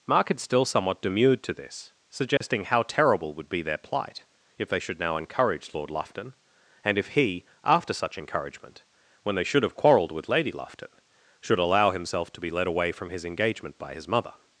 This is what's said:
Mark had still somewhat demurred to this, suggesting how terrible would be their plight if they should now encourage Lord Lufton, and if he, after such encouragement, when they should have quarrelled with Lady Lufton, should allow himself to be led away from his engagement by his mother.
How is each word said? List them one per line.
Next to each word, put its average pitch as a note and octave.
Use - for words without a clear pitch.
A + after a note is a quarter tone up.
Mark E3
had D#3
still B2+
somewhat F#2+
demurred A2+
to -
this, -
suggesting B2
how A#2+
terrible G2
would D#2
be F2
their D#2
plight -
if A2
they F#2+
should F2
now E2
encourage E2
Lord D2+
Lufton, F2
and G#2
if G2+
he, G2+
after E3+
such -
encouragement, D2
when G#2
they F#2
should C3+
have G#2
quarrelled A#2
with D#2+
Lady C3
Lufton, -
should G#2
allow F#2+
himself F2
to -
be E2+
led F2
away F2
from F2+
his F2
engagement F2
by C#2+
his D2+
mother. F#2+